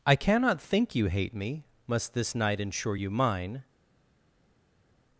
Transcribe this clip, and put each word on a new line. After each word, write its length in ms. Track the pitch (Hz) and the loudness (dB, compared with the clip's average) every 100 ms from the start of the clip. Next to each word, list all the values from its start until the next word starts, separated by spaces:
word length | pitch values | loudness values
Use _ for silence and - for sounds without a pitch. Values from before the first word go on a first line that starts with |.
I 120 | - | 4
cannot 440 | 139 - 226 254 170 | 4 4 4 2 0
think 360 | - 190 240 | 0 0 2
you 120 | 123 101 | 2 2
hate 280 | 95 95 | 0 -2
me, 280 | 110 101 151 - _ - | -4 -6 -8 -12 _ -4
must 260 | 117 - | -4 -2
this 180 | 120 113 | -4 -4
night 260 | 120 107 104 | 0 0 0
ensure 360 | 101 - 113 | -4 -4 -4
you 160 | 101 98 | -2 -2
mine. 540 | 110 127 95 90 131 - _ _ _ _ _ _ _ _ _ _ _ _ _ _ | 0 0 0 -6 -8 -14 _ _ _ _ _ _ _ _ _ _ _ _ _ _